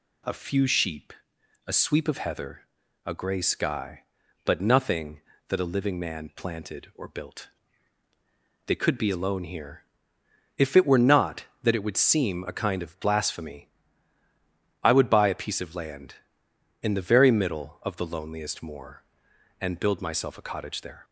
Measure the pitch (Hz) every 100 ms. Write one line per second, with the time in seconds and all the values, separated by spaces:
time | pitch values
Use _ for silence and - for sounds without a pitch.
0 | _ _ - - - 135 135 - 95 76
1 | _ - _ _ _ _ - - - 156
2 | 151 139 85 78 69 71 _ _ _ _
3 | 87 85 95 98 90 - 80 73 67 -
4 | _ _ _ _ - 85 101 131 - 85
5 | 76 78 _ _ _ 92 87 95 101 90
6 | 85 80 78 - 90 82 80 73 - -
7 | 82 - 73 - - _ _ _ _ _
8 | _ _ _ _ _ _ - 90 - 131
9 | 104 90 95 95 85 85 73 80 _ _
10 | _ _ _ _ _ - 135 185 185 131
11 | 120 143 85 - - _ 117 110 104 -
12 | - 156 117 90 92 - 107 95 87 _
13 | 101 104 - - 80 71 _ _ _ _
14 | _ _ _ _ _ _ _ _ 113 131
15 | 127 110 104 92 - - 87 87 80 71
16 | 69 - _ _ _ _ _ _ 110 98
17 | 90 120 135 110 92 78 73 - 104 -
18 | 85 82 78 80 78 - 80 73 73 80
19 | _ _ _ _ _ _ 92 85 104 98
20 | 87 82 76 - - 78 73 - 67 -
21 | -